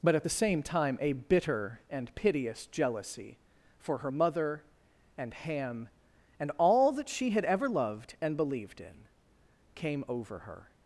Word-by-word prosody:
But 170 -1 +7
at 155 - 0
the 170 - -1
same 185 -6 +2
time 145 -5 +1
a 145 0 +2
bitter 130 - +1
and 130 -4 -7
piteous 135 - 0
jealousy - - -3 0.4
for - - -3
her 135 - -4
mother 150 0 +1 0.5
and 125 -4 -7
ham, 130 -7 -5 0.5
and 145 0 -3
all 250 - +8
that 285 0 -5
she 260 -3 -1
had 215 -1 +2
ever 235 +9 +2
loved 110 - -2
and 155 -2 -1
believed 135 - -3
in, - - -19 0.7
came 145 -3 -4
over 120 -3 -6
her. - - -16
150 Hz, 155 wpm, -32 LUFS, 130-175 Hz, 0.7 s, all